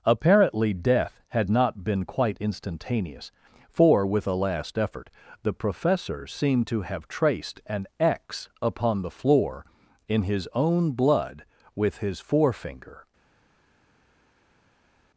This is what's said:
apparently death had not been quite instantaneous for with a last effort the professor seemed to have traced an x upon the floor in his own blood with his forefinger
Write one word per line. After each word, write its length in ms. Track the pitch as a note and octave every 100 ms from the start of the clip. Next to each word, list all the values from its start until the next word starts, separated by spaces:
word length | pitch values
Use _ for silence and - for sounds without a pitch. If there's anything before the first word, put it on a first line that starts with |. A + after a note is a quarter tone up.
apparently 680 | - A#2 D#3+ G#3 F3 G#2+ A2
death 480 | F#2 B2 B2+ - _ _
had 220 | A#2 G2
not 340 | A2+ B2 G2+
been 220 | F#2 G2
quite 340 | F2+ - A#2 F#2+
instantaneous 920 | G#2 G2 - E2 - A#2+ F2 C2+ - _ _ - _
for 360 | - E3 A2+
with 220 | G2 G#2 F#2+
a 80 |
last 420 | F#2 G2 E2 - -
effort 340 | G#2+ C2 - _ - -
the 100 | A2
professor 760 | F#2 G#2+ - E3 F#3 - C#2+ C#2
seemed 400 | - C#3+ B2+ A#2
to 160 | A2+
have 260 | F2 F2+ -
traced 520 | - D#3 A2+ - - -
an 200 | G#2 F#2+ _
x 500 | D#3+ A2 - - - _
upon 420 | A2+ - A#2 G2+
the 80 | F2
floor 540 | - C3 C#3+ D#2 C2+ - _ _ _ -
in 140 | A2
his 260 | G2 G2+ F2+
own 400 | A#2 D#3+ F3 E3+
blood 520 | A#2+ C3 C3+ C2+ C#2 - _ _
with 240 | - G#2 -
his 220 | G2+ F2
forefinger 880 | - D3 D3 - - C2 - - _ _ _ _ _ _ _ _ _ _ _ _ _ _ _ _ _ _ _ _ _